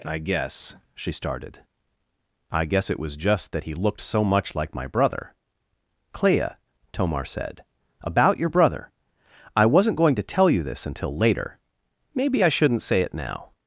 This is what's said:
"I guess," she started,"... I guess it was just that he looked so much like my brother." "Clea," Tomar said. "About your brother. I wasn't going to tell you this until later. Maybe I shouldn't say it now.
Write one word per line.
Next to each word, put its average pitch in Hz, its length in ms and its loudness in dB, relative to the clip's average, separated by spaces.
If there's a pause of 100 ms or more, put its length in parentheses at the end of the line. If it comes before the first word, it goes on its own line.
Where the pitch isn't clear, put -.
"I 78 140 -6
guess," 78 580 -4 (200)
she - 160 -6
started,"... 65 480 -8 (920)
I 82 140 0
guess 95 240 0
it - 100 -2
was 73 160 -6
just 92 360 -2
that 78 140 -6
he 78 100 -6
looked 101 260 -2
so 107 240 0
much 98 320 0
like 78 180 -4
my - 140 -6
brother." 110 480 -2 (800)
"Clea," 165 380 2 (420)
Tomar 78 320 -2
said. - 400 -10 (360)
"About 123 360 2
your 160 120 -2
brother. 147 420 2 (680)
I 107 80 6
wasn't 180 320 4
going 151 180 4
to 104 80 -2
tell 190 260 2
you 90 140 2
this 62 220 -6
until 71 280 -4
later. 87 460 0 (560)
Maybe 247 300 2
I 170 60 6
shouldn't 123 340 2
say 95 180 2
it - 140 -2
now. 55 380 -8 (120)